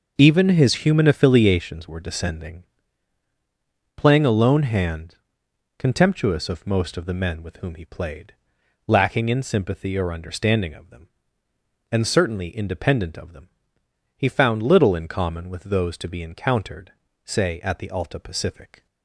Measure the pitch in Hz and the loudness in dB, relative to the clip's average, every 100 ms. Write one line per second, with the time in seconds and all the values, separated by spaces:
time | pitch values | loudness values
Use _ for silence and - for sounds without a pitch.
0 | _ - 147 160 190 175 127 - 151 156 | _ 6 6 6 2 4 4 2 0 4
1 | 151 - 139 127 104 87 - 82 78 82 | 2 4 6 6 6 2 -2 -14 -12 -12
2 | 82 - 85 80 80 87 _ _ _ _ | -10 -6 -6 -6 -12 -16 _ _ _ _
3 | _ _ _ _ _ _ _ _ _ - | _ _ _ _ _ _ _ _ _ 0
4 | 147 147 143 110 120 147 135 107 87 80 | 4 6 4 4 4 4 2 0 -2 -4
5 | 85 _ _ _ _ _ _ _ 131 - | -12 _ _ _ _ _ _ _ -4 2
6 | 190 - 110 82 - 87 - 98 85 - | 2 2 -2 -2 -6 -8 -2 -2 -2 -6
7 | 85 90 92 82 82 - 92 80 82 - | -8 -4 -4 -6 -14 -12 -12 -12 -16 -10
8 | 85 80 - _ _ _ _ _ - 107 | -10 -10 -20 _ _ _ _ _ 0 2
9 | 98 - 113 127 131 107 92 95 98 95 | 2 0 -2 -4 -2 -4 -4 -8 -6 -4
10 | 90 82 82 - 107 113 87 73 87 117 | -4 -6 -12 -4 0 0 -2 -10 -20 -20
11 | - _ _ _ _ _ _ _ _ 117 | -20 _ _ _ _ _ _ _ _ -2
12 | 113 - 180 107 87 113 101 92 - 135 | 2 2 0 -4 -8 -8 -8 -2 0 0
13 | 85 78 78 76 - _ _ _ _ _ | -2 -10 -18 -20 -20 _ _ _ _ _
14 | _ _ 131 - 127 110 117 185 123 85 | _ _ -2 2 2 0 2 4 4 2
15 | 82 - 85 82 87 90 98 98 87 - | -4 -4 -4 -6 -12 -14 -4 -2 -2 -6
16 | 87 87 82 82 - 123 - 78 85 _ | -10 -10 -12 -6 -2 -2 -4 -16 -18 _
17 | _ _ - - 92 82 95 - 95 95 | _ _ -6 -2 -2 -4 -6 -8 -6 -8
18 | 85 82 - 90 101 - - _ _ _ | -8 -10 -12 -8 -8 -10 -20 _ _ _